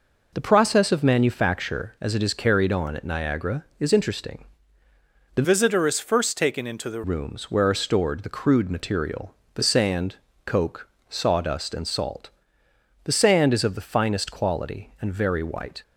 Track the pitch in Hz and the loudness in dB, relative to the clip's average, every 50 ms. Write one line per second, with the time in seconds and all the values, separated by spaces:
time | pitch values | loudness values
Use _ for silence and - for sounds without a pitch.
0 | _ _ _ _ _ _ _ - - - 214 202 220 220 - 214 196 - 185 151 | _ _ _ _ _ _ _ -8 2 4 6 6 6 6 4 2 4 4 0 2
1 | 143 135 123 123 123 120 - - 113 90 90 - - - - - - 110 - _ | 4 4 4 6 4 2 2 2 0 0 0 -2 -4 -6 -6 -6 -8 -10 -12 _
2 | - 107 110 107 107 101 - - - 117 104 98 95 95 98 92 82 73 73 - | -6 -4 -2 0 0 -2 -2 0 0 2 4 4 2 2 0 0 -2 -4 -6 -8
3 | - 82 82 82 80 76 73 78 - 87 113 151 - _ _ _ 143 147 220 208 | -6 -6 -4 -4 -2 -4 -4 -4 -4 -4 -4 -4 -8 _ _ _ 0 2 2 2
4 | - - - - - - - - - - _ _ _ _ _ _ _ _ _ _ | 2 -2 -6 -6 -12 -14 -14 -16 -20 -20 _ _ _ _ _ _ _ _ _ _
5 | _ _ _ _ _ _ _ - 131 165 196 190 233 220 208 190 160 151 - - | _ _ _ _ _ _ _ 0 2 2 4 4 4 2 2 2 2 2 0 -2
6 | - - 220 240 220 - - - 170 143 - 139 123 120 117 110 - 120 110 117 | -2 0 0 0 0 -2 -2 0 0 0 0 -2 -6 -6 -8 -8 -8 -8 -6 -6
7 | 110 92 87 78 71 73 - - - - 104 101 98 98 98 - - - 120 98 | -4 -4 -4 -4 -4 -8 -10 -14 -10 -2 0 2 4 4 2 0 0 0 0 2
8 | 87 76 73 90 101 110 - - - 143 139 123 104 90 90 85 - - 107 87 | 2 0 -4 -6 -8 -10 -12 -2 2 4 4 4 2 0 -4 -6 -4 -4 -2 -2
9 | 76 - - - - - _ _ _ _ _ - - - - 131 107 98 92 87 | -2 -4 -6 -8 -10 -14 _ _ _ _ _ -2 -2 2 2 2 2 2 0 0
10 | 90 95 - _ _ _ _ _ _ - - 101 85 80 - - - _ _ _ | -2 -4 -6 _ _ _ _ _ _ -2 0 0 0 0 -4 -12 -20 _ _ _
11 | _ _ - - - 117 90 85 85 80 71 - - - - 82 82 - - - | _ _ -10 -2 0 2 2 2 0 -2 -4 -4 -6 -8 -8 -8 -6 -6 -4 -4
12 | 80 - - - - - _ _ _ _ _ _ _ _ _ _ _ _ _ _ | -4 -6 -8 -12 -18 -20 _ _ _ _ _ _ _ _ _ _ _ _ _ _
13 | _ - - - - 208 196 170 151 139 120 110 - 107 95 107 - - - 117 | _ -4 2 4 6 6 6 6 6 4 4 4 2 -2 -4 -4 -12 -2 0 0
14 | 107 110 104 98 - - - - - 95 85 80 - - 95 98 101 - - _ | 0 2 0 -2 -4 -8 -6 -4 -2 -2 -2 -2 -4 -8 -10 -12 -14 -18 -14 _
15 | - 104 92 98 107 95 90 80 82 82 - - - - - - - _ _ | -8 -6 -4 -2 -2 0 0 -2 -4 -4 -6 -8 -10 -10 -14 -18 -20 _ _